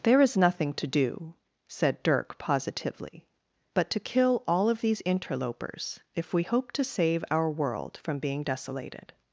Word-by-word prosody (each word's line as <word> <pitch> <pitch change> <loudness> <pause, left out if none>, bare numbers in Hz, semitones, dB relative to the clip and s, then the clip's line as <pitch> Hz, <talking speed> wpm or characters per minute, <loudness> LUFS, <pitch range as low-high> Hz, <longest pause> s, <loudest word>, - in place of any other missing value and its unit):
"There 250 +4 +8
is 270 -3 +5
nothing 175 -5 +4
to 145 - -3
do," 145 +4 -1 0.3
said - - 0
Dirk - - +1
positively, - - -3 0.5
"but - - +2
to - - +1
kill 255 -1 +3
all 185 +6 +4
of 230 -1 0
these 220 -1 +1
interlopers, 135 -10 -3 0.2
if 165 +1 -5
we 170 -1 +3
hope 245 +6 0
to 280 - +1
save 165 -10 +1
our 160 +1 +2
world 150 -2 -3
from 150 -3 -3
being 140 0 -3
desolated." 135 -2 -6
165 Hz, 160 wpm, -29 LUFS, 145-225 Hz, 0.5 s, There